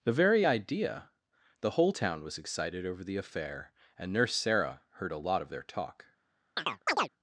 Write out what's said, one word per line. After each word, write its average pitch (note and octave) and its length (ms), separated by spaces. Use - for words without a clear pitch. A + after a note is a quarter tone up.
The B2 80
very F#3+ 360
idea! C#3 640
The G#2+ 120
whole F3 200
town F2 340
was D2+ 140
excited E2+ 480
over F#2 180
the G2 140
affair, D2+ 560
and F#2 160
Nurse A#2 220
Sarah F#2+ 460
heard F2 180
a D#2 40
lot E2+ 240
of C#2+ 60
their C#2 140
talk. - 460